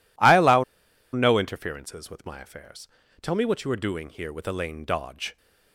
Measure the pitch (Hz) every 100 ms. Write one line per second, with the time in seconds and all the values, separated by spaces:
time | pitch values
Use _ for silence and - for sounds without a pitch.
0 | _ - 117 175 156 127 127 _ _ _
1 | _ 127 120 113 95 95 87 71 67 82
2 | 78 78 92 69 67 71 - - - _
3 | _ _ - 185 233 196 135 113 101 87
4 | 76 - 80 76 - 95 82 78 76 82
5 | 65 69 - _ _ _ _